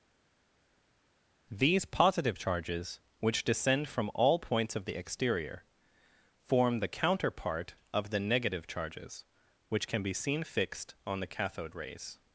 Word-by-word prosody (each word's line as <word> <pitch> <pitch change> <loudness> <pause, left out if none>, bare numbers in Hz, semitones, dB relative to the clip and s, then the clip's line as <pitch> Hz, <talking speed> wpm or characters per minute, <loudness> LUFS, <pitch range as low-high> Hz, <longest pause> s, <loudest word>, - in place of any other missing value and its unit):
These 165 - +4
positive 170 - +4
charges 85 -1 -3 0.2
which 110 0 +2
descend 130 +5 +3
from 120 -7 -2
all 170 - +6
points 115 -2 0
of 110 - -4
the - - -5
exterior, - - -2 0.8
form 125 -2 +3
the 100 - 0
counterpart 185 - -1 0.2
of 105 0 -1
the 105 - +1
negative 100 -5 +1
charges, - - -8 0.4
which 110 - 0
can 115 -4 -1
be 100 -1 -2
seen 145 - -1
fixed - - -3
on 95 -1 -2
the 95 - -4
cathode - - -5
rays. - - -9
115 Hz, 130 wpm, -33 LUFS, 100-135 Hz, 0.8 s, all